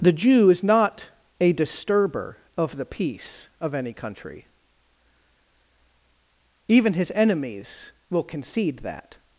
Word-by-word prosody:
The 180 0 +7
Jew 220 +5 +5
is 180 0 +4
not 215 +1 +2 0.3
a 175 0 +4
disturber 195 +5 -2 0.2
of - - -2
the - - -7
peace - - -8
of 160 -3 -5
any 125 -4 -6
country. 110 -2 -14 2.2
Even 225 -2 +5
his 180 0 -2
enemies 150 - -2 0.2
will 170 -2 -1
concede 150 - -5
that. - - -13
180 Hz, 115 wpm, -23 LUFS, 150-210 Hz, 2.2 s, The